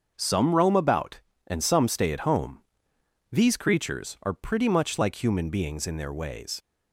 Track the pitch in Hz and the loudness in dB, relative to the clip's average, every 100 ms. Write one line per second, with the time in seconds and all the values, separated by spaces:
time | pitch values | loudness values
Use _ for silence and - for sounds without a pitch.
0 | _ - - 95 143 165 185 196 147 95 | _ -8 -2 2 4 4 4 4 2 0
1 | - - _ _ _ 85 - 170 117 - | -2 -14 _ _ _ -4 2 2 2 2
2 | 87 71 156 131 65 67 _ _ _ _ | 0 0 0 0 -2 -12 _ _ _ _
3 | _ _ _ 127 240 226 - 180 - 64 | _ _ _ 2 2 2 0 0 0 -8
4 | - - 98 - - 226 240 175 151 - | -8 -6 -6 -6 -4 0 2 2 0 0
5 | 104 - 120 95 82 98 76 76 90 78 | -2 0 0 0 0 -2 -2 -4 -6 -6
6 | 71 71 78 58 - - _ _ _ | -6 -6 -8 -8 -12 -12 _ _ _